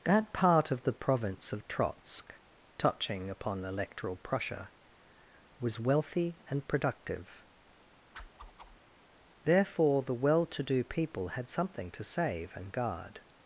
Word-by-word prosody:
That 215 +4 +5
part 165 -5 +6
of 130 -1 -1
the 130 - +2
province 110 -7 -1
of 105 - -7
Trotsk - - -3 0.5
touching 95 -1 0
upon 95 0 -5
Electoral 95 -1 -5
Prussia 90 - -4 0.9
was 115 -2 -2
wealthy 155 +7 +1
and 140 0 -3
productive; 140 -4 -3 2.0
therefore 160 -5 +5
the 130 -1 -2
well 150 +7 +4
to 150 - -4
do 130 -2 +1
people 140 - -3
had 125 -1 -6
something 170 - -1
to - - -9
save 85 +2 0
and 95 +2 -11
guard. 120 -2 -4
130 Hz, 120 wpm, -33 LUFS, 100-160 Hz, 2.0 s, part